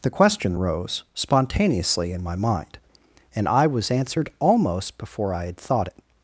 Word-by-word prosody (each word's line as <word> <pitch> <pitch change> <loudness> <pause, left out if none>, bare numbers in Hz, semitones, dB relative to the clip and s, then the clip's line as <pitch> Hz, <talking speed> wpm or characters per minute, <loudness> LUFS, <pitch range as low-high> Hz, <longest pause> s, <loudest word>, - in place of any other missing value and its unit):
The - - +2
question 195 - +3
rose 90 -1 -3
spontaneously 130 - +2
in 90 0 -7
my 85 0 -6
mind; 110 +3 -2 0.5
and 105 -3 -2
I 135 +4 +5
was 120 -8 -1
answered 135 +5 -1
almost 185 - +2
before 105 -4 -5
I 85 0 -5
had 90 0 -10
thought - - -1
it. - - -12
110 Hz, 165 wpm, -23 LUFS, 90-140 Hz, 0.5 s, I